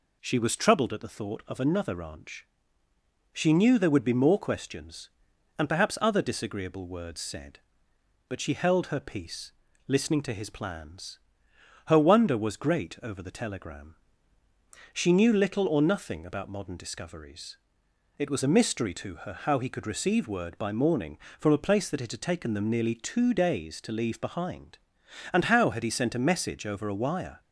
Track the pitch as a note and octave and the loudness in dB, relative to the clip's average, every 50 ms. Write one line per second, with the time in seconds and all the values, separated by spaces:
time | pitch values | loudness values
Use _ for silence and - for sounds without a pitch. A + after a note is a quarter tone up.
0 | _ _ _ _ - - - B2 A2 A2+ - - - G#3 A3 E3+ B2+ G2+ A2 G#2 | _ _ _ _ -4 -2 0 0 2 0 -2 -2 0 -2 0 0 -2 -4 -6 -10
1 | - A2 - - A2 G2+ G#2+ - - - C3 - B2+ C#3+ F3 G3+ F#3+ - F#2+ F2 | -12 -14 -12 -12 -10 -10 -10 -12 -10 -12 -8 -2 -2 0 0 -2 -4 -6 -8 -8
2 | E2 D#2 D#2 - - - - - _ _ _ _ _ _ _ _ _ _ _ _ | -10 -12 -14 -16 -16 -16 -18 -18 _ _ _ _ _ _ _ _ _ _ _ _
3 | _ _ _ _ _ _ _ - - D#3+ D3+ E3+ G#3 B3 B3+ A3+ F#3 E3 C#3+ C#3+ | _ _ _ _ _ _ _ 0 4 4 6 6 6 6 6 6 4 4 4 4
4 | G#2 B2 A#2+ B2 C3 D3+ G3 G3+ - - A#2 - - - - F2 D2 D#2+ D#2+ - | 4 4 2 6 6 6 4 4 0 -4 -4 -4 -6 -12 -12 -14 -14 -14 -16 -18
5 | - _ _ _ _ _ _ _ _ _ _ - D#3 C#3+ E3 E3 G#3 - - - | -18 _ _ _ _ _ _ _ _ _ _ -4 -2 0 2 2 2 0 2 0
6 | G#3 A3+ G3+ G3+ C#3 C3 A2 - A#2 G#2 - G#2 F#2+ F2+ - F#2+ F#2 F2 F2+ F2 | 0 2 2 2 0 0 -4 -4 -6 -6 -4 -6 -6 -6 -8 -10 -10 -10 -10 -10
7 | E2+ E2+ D#2+ - - - - E2+ C#2 C#2+ - - _ _ _ _ _ _ _ _ | -10 -10 -10 -10 -10 -8 -10 -10 -12 -14 -18 -20 _ _ _ _ _ _ _ _
8 | _ _ _ _ _ _ C3 - - - C#3 - - F3+ F#3 F3+ D#3+ - D#3 C3+ | _ _ _ _ _ _ -8 -6 -4 -4 -2 0 2 2 2 2 0 -2 -6 -6
9 | - - - G#2 E2 - - - - - _ _ _ _ _ _ _ - C3 C3+ | -6 -6 -8 -8 -8 -8 -14 -14 -14 -16 _ _ _ _ _ _ _ 0 0 0
10 | - - D#3+ D3 C#3 - A2 G2 G#2+ - - - A2 F#2+ E2+ D#2+ D#2 D2+ F2 F#2 | 2 2 0 0 0 -4 -8 -8 -8 -12 -10 -8 -8 -8 -8 -10 -12 -16 -16 -16
11 | - - - _ _ _ _ _ _ _ _ _ - _ - - _ - D#3 D#3 | -16 -16 -16 _ _ _ _ _ _ _ _ _ -20 _ -20 -20 _ 4 6 6
12 | D3 E3 G3+ A#3 A#3 F#3 C3 G#2 G#2 A2 G2 - - C#3+ F3 D3+ F#2 - - - | 8 8 8 8 6 4 2 2 0 -2 -4 -2 0 0 0 0 -2 -8 -10 -10
13 | - A2+ G2+ G2 F2+ F#2 - - A#2+ G#2+ G2 F2+ - E2+ D2+ C#2+ D2 D#2 D#2+ _ | -10 -8 -8 -8 -10 -12 -8 -8 -8 -6 -6 -8 -10 -12 -14 -14 -16 -20 -20 _
14 | _ _ _ _ _ _ _ _ _ _ _ _ _ _ - - - - _ - | _ _ _ _ _ _ _ _ _ _ _ _ _ _ -20 -20 -20 -14 _ 0
15 | - F3 F3 F#3 A3 A#3+ A3 G3 G3 F#3+ - G3+ G3 - D#3 D3 D3+ E3 G3+ F#3+ | 4 6 6 8 8 6 6 4 2 2 2 0 0 2 4 4 4 4 2 0
16 | - - F#2 D#2 D#2+ F2+ F#2+ G2+ F#2+ - G2 G2 G2 - F2+ E2+ - - - - | -4 -10 -10 -10 -8 -8 -8 -8 -8 -6 -10 -10 -8 -8 -10 -10 -10 -12 -10 -10
17 | F#2 E2 - D#2+ D2+ C#2+ C#2+ - - - - _ _ _ _ _ _ _ _ _ | -12 -12 -12 -16 -16 -16 -18 -16 -16 -18 -18 _ _ _ _ _ _ _ _ _
18 | _ _ _ - C#3+ C#3 C#3+ B2+ C3+ C3+ E3 A#3+ A3+ - - - B2+ F#2+ F2 - | _ _ _ -6 -4 -2 -2 0 2 6 6 6 6 4 0 -2 -2 -2 -2 -6
19 | - G#2 E2+ - - - F2 - - D#3 C#3+ B2 B2+ B2 - A#2 F#2+ G#2+ G2 - | -10 -10 -12 -10 -10 -12 -12 -6 0 0 0 0 0 -4 -6 -6 -6 -6 -6 -2
20 | - F#3+ G#3+ A#3 E3+ A2+ G2+ F2+ E2+ E2+ - _ A2 G2+ G#2 A2 C#3 D#3+ E3+ A#2+ | -2 0 0 0 0 -2 -4 -4 -4 -6 -6 _ -4 -4 0 2 2 2 2 2
21 | D#2+ D2 D2 _ - - - _ - D#3 D3+ D3 - - G3+ G#3+ - - - C3+ | -2 -6 -10 _ -18 -20 -20 _ 4 4 4 4 4 2 2 2 2 -2 -4 -6
22 | B2 - - A2 - - F3+ E3+ - A#2+ G#2+ G#2 G#2 A2 A#2 A#2 A#2 A2+ A#2 - | -4 -8 -8 -6 -4 -4 -4 -2 -2 -2 -2 0 0 0 2 2 2 0 -2 -4
23 | - - - A#3+ A#3+ B3 A#3 F#3 F3+ F3 D3 F#2 D#2 D#2+ D#2 - - - A2 G#2+ | -8 -4 0 2 2 2 2 2 2 2 0 -2 -4 -8 -12 -12 -8 -6 -4 -2
24 | A#2 A#2 A2 - - A2+ - F3 F3 F3+ - C#2 C#2 C#2+ - _ _ _ _ _ | -2 -2 -2 -4 -6 -6 -4 -6 -6 -6 -8 -12 -16 -20 -20 _ _ _ _ _
25 | _ _ - - - - - F3+ E3 - A3+ A#3+ A3+ C3+ G2 A2+ A2+ A2+ - - | _ _ -18 -16 -10 0 2 2 4 4 4 4 4 2 2 0 -2 -2 0 0
26 | B2+ A2+ - A#2+ B2 D#3+ F3+ - - G#2 D2 C#2 - G#2+ G#2 F#2 G#2+ G#2 G2+ G2 | 0 0 0 2 2 2 2 0 -2 -6 -6 -6 -6 -6 -6 -4 -4 -4 -2 -2
27 | A#2 C#3 E3+ F#3 A#2+ D#2+ D#2+ - _ _ | -2 -2 -2 -4 -6 -10 -12 -16 _ _